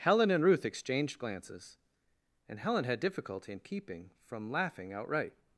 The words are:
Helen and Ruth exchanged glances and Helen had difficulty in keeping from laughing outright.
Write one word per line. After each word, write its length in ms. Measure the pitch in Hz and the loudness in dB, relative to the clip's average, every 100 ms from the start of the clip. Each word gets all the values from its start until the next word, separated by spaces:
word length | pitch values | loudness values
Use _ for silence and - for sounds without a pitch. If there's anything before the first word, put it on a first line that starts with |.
Helen 300 | 165 220 214 | 6 6 6
and 120 | 180 | 6
Ruth 220 | 175 185 | 6 6
exchanged 540 | 113 - - 131 147 - | 2 -6 -2 0 -2 -4
glances 580 | 117 95 - 90 - - _ _ _ _ _ _ - | -6 -6 -10 -16 -18 -20 _ _ _ _ _ _ -14
and 140 | 107 | -6
Helen 240 | 208 233 | -2 0
had 160 | 123 117 | 0 0
difficulty 500 | 190 - - 95 - | -2 -4 -8 -8 -8
in 80 | 98 | -12
keeping 520 | - 101 101 85 92 _ | -8 -10 -8 -12 -14 _
from 280 | _ 113 107 | _ -10 -4
laughing 440 | 147 185 - 92 | -4 -4 -6 -10
outright. 400 | 101 117 151 98 _ _ | -10 -4 -4 -4 _ _